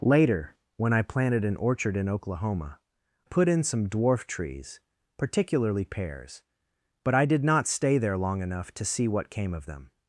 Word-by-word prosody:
Later, 125 - +4 0.2
when 115 +1 +2
I 115 0 +4
planted 125 -2 0
an 100 -1 -1
orchard 115 -3 0
in 100 0 -1
Oklahoma, 95 -6 -5 0.4
put 180 0 +3
in 165 -2 +3
some 110 -7 -1
dwarf 115 +3 +1
trees, 65 0 -8 0.4
particularly 140 - 0
pears, 75 - -9 0.6
but 130 - +2
I 135 +2 +6
did 150 -1 +2
not 155 0 +4
stay 140 -1 +3
there 110 -7 0
long 95 0 -2
enough 90 0 -7
to 110 - -6
see 120 +4 +1
what 105 -2 -2
came 100 -5 -4
of 80 -3 -11
them. 70 -4 -15
110 Hz, 175 wpm, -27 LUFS, 95-130 Hz, 0.6 s, I